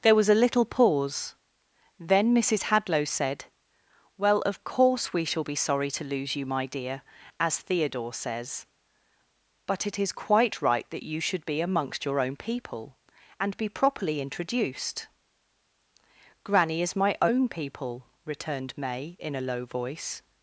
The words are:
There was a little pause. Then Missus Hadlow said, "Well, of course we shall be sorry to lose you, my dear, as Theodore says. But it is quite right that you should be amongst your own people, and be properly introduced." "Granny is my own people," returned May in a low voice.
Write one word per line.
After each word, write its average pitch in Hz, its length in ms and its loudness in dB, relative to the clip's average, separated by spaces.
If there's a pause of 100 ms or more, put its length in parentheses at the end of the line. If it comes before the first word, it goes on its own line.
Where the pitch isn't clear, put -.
There 220 140 8
was 214 140 4
a 214 120 8
little 240 240 4
pause. 147 680 2 (640)
Then 190 340 4
Missus 226 300 2
Hadlow 180 420 2
said, 143 400 -4 (720)
"Well, 202 260 4
of - 200 -4
course 254 500 2
we 170 120 0
shall 156 180 -2
be 147 240 -4
sorry 143 240 0
to - 120 -6
lose 139 320 -4
you, 139 80 -4
my 131 220 -2
dear, 131 380 -8 (360)
as 165 200 0
Theodore 135 540 -2
says. 120 520 -8 (1000)
But 196 180 -2
it 202 140 -6
is - 240 -4
quite 214 360 4
right 120 300 2
that - 140 -8
you 156 160 -6
should 160 260 -4
be 151 160 -2
amongst 170 420 -2
your 139 160 0
own 131 160 0
people, 139 640 -8 (440)
and 196 160 -2
be 220 120 -4
properly 160 520 0
introduced." 170 880 -6 (1400)
"Granny 170 360 2
is 175 140 -2
my 196 260 2
own 247 280 4
people," 135 580 -6 (180)
returned 143 520 -6
May 139 420 -6
in 147 160 -6
a 131 140 -4
low 123 160 -4
voice. 127 580 -8 (200)